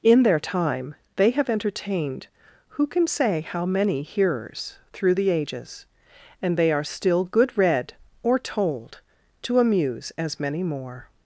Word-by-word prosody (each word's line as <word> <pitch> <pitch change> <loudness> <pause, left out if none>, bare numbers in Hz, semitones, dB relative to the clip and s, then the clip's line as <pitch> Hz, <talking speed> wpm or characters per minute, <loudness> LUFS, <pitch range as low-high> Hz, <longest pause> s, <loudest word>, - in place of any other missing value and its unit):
In 230 +3 +8
their 185 -10 +5
time 150 -5 -3 0.2
they 195 +3 +5
have 280 0 0
entertained 200 - -3 0.4
who 290 -1 0
can 345 +3 +2
say 225 - +1
how 175 +2 -5
many 190 -5 +1
hearers 195 +5 -2
through 185 -3 +3
the 195 +1 +1
ages? 150 - -4 0.6
And 175 -2 0
they 165 -1 +4
are 145 -1 +1
still 180 +4 +1
good 230 +8 +2
read 180 - +2 0.3
or 250 +2 +3
told 165 - -4 0.4
to 245 +1 +2
amuse 185 - +1
as 160 -2 -4
many 145 +4 -3
more. 130 -8 -7
180 Hz, 150 wpm, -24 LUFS, 150-215 Hz, 0.6 s, In